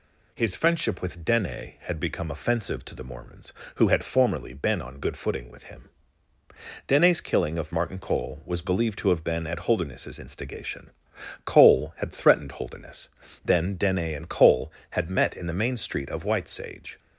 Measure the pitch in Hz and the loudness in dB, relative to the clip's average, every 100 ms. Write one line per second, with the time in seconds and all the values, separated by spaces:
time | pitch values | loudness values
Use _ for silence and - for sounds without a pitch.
0 | _ _ _ - 113 - 165 170 - 95 | _ _ _ -2 -2 2 0 2 -2 -2
1 | 90 85 80 117 85 58 58 - - 78 | -6 -4 0 2 0 -6 -10 -12 -6 -4
2 | 82 - 80 71 - 120 - 67 - - | -4 -4 -6 -2 0 0 -2 -6 -6 -10
3 | 62 60 57 - - - - - 104 90 | -10 -10 -12 -14 -14 -14 -18 0 4 4
4 | - 131 123 78 60 67 107 101 62 67 | 2 4 4 2 -6 -4 -2 -2 -4 -4
5 | 85 80 110 67 58 - - - - _ | -4 -2 -4 -4 -8 -16 -16 -18 -18 _
6 | _ _ _ _ _ - - - - 139 | _ _ _ _ _ -18 -16 -16 0 4
7 | 175 170 - 107 80 82 78 87 85 95 | 4 4 2 2 2 -2 -2 -2 -2 -6
8 | - 73 62 73 87 87 92 95 117 101 | -2 -2 -2 -10 -4 -4 0 0 0 2
9 | 101 85 82 82 80 85 - 110 76 62 | 2 2 0 -4 -4 -4 0 0 0 -6
10 | - - 64 - 69 - - - - _ | -8 -8 -10 -10 -8 -8 -8 -10 -14 _
11 | _ - - - - 156 123 65 76 - | _ -16 -14 -10 4 8 10 8 0 -4
12 | 87 - 156 - 71 - - 50 - - | -6 2 4 4 0 -8 -8 -10 -14 -16
13 | - _ - - - 87 87 95 98 92 | -16 _ -20 -10 0 2 2 0 0 0
14 | 82 73 76 - 117 64 67 - - 92 | -2 -4 -8 6 6 6 -2 -12 -6 -4
15 | 85 92 143 - 85 85 120 120 - 76 | -2 0 0 -2 -4 -2 -2 -2 -4 -4
16 | 67 80 101 107 87 - 50 50 - - | -4 -4 -2 -2 -2 -6 -6 -12 -16 -20
17 | _ | _